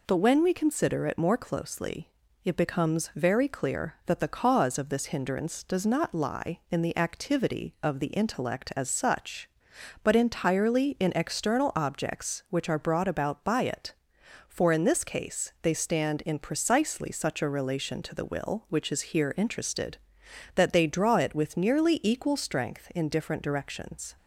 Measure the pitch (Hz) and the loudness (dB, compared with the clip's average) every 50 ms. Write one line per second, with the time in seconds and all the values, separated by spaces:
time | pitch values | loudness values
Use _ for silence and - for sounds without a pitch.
0 | _ - 190 170 185 240 277 294 339 370 339 - 311 302 - - - 143 - - | _ 2 2 4 6 6 6 6 6 4 2 2 0 0 2 2 0 0 0 0
1 | 143 151 - - 160 175 220 254 - - - - - - - - - - - - | -2 -2 0 0 2 2 2 0 -2 -6 -6 -6 -6 -8 -8 -6 -6 -6 -6 -8
2 | 170 _ _ _ _ _ _ _ _ 190 160 - 175 - - 180 170 160 160 165 | -10 _ _ _ _ _ _ _ _ -2 0 0 0 0 2 0 2 2 2 0
3 | - - - 147 156 175 196 233 277 285 - - - 139 - 76 - 160 - _ | -2 -4 -2 2 2 4 4 4 2 0 -2 -4 -2 -2 -2 -2 -4 -6 -8 _
4 | _ - 175 - 160 147 - - - 247 262 233 151 127 - - 139 147 143 135 | _ -2 0 0 0 -4 -2 2 2 4 4 4 4 2 0 -2 -4 -2 -4 -4
5 | - - - 143 131 135 131 131 143 156 - - - - 185 185 190 214 247 285 | -4 -4 -4 -2 -2 -2 -2 -4 -4 -6 -6 -10 -6 -4 -4 0 2 2 2 2
6 | 339 - - 165 147 123 - - - - 175 - _ _ - 170 165 165 - - | 0 -2 -2 -2 -2 -2 -4 -6 -6 -8 -8 -10 _ _ 0 0 0 0 0 0
7 | 170 165 - - - - 285 277 220 - - 110 113 165 _ _ - 156 135 135 | 0 -2 -2 -10 -2 0 0 2 2 0 0 -2 -8 -10 _ _ -2 -2 -2 -2
8 | 147 - - 190 214 220 - - 127 120 117 127 - - - 135 131 - - - | -4 -2 0 0 0 0 -2 -4 -4 -4 -4 -6 -8 -6 -4 -4 -4 -2 -2 0
9 | - 247 - - _ - - - - _ _ _ _ _ - - - - - - | 0 0 0 0 _ -14 -14 -14 -16 _ _ _ _ _ -20 -18 -18 -18 -18 0
10 | _ 214 214 233 240 233 - - - 180 185 190 214 226 233 254 269 285 262 - | _ 6 6 6 4 4 0 0 2 2 4 4 4 4 4 2 2 0 0 2
11 | 190 180 - 160 165 - - - - 214 226 254 285 285 - 160 151 135 139 - | 0 2 2 0 -2 -2 -4 -4 0 0 2 2 2 2 0 0 -2 -2 -2 -4
12 | 147 - - - - - - - _ _ - 170 - - 160 151 - 165 160 165 | -4 -4 -4 -6 -8 -8 -8 -8 _ _ -2 -2 0 0 -2 0 2 0 2 2
13 | 190 196 160 - 143 147 139 _ _ 190 226 254 190 120 - - - - - _ | 0 0 0 0 -2 -2 -2 _ _ 0 0 0 0 -2 -4 -6 -12 -16 -16 _
14 | _ _ _ _ _ - - - - _ - - 180 170 160 156 165 220 - - | _ _ _ _ _ -20 -20 -20 -20 _ -2 2 4 4 4 4 4 2 2 0
15 | - - - - - - - - - - _ _ - 170 160 - - - 175 156 | -2 -4 -6 -6 -6 -6 -8 -8 -8 -10 _ _ 0 0 0 0 -2 -2 0 0
16 | 151 151 151 147 - 165 156 147 - - 156 - - - 226 285 311 - - - | 0 0 -2 -2 -2 -4 -4 -4 -4 -6 -6 -4 2 4 4 4 4 0 -4 -8
17 | - - - - - 156 - - 160 147 139 143 135 131 135 139 - - 127 - | -8 -8 -6 -2 -4 -2 -2 -2 -2 -2 -2 -2 -2 -2 -2 -4 -4 -6 -6 -8
18 | - - 160 - - - - 82 - - 190 220 _ _ 170 151 - - 151 - | -8 -8 -8 -8 -6 -6 -6 -6 -4 -4 -4 -6 _ _ -2 -2 -2 -2 -4 -4
19 | - - - 160 147 139 - - 202 233 - - - - - - - - - - | -4 -2 0 0 0 2 0 0 0 0 -2 -4 -6 -4 -4 -4 -4 -4 -8 -14
20 | _ _ _ _ - - - - - - - - 180 - - 175 165 156 - 175 | _ _ _ _ -20 -20 -18 -18 -18 -4 2 2 2 6 6 4 4 4 0 0
21 | 196 226 233 185 135 - - 151 151 - - 170 180 220 269 302 320 339 330 - | 2 4 4 4 2 2 0 -2 -2 0 0 0 0 2 2 4 4 2 2 2
22 | - 202 240 - - 285 285 277 - - - 139 120 101 - - - - - 170 | 2 0 0 2 0 -2 -2 -2 -2 -2 -2 -2 -2 -2 -8 -14 -18 -8 -4 -2
23 | 160 147 143 160 - - 160 156 - 147 143 143 139 - - - - - 160 - | -2 0 0 -2 -2 -2 -6 -4 -2 -2 -2 -2 -4 -6 -10 -10 -10 -12 -12 -12
24 | - - - _ _ | -14 -16 -16 _ _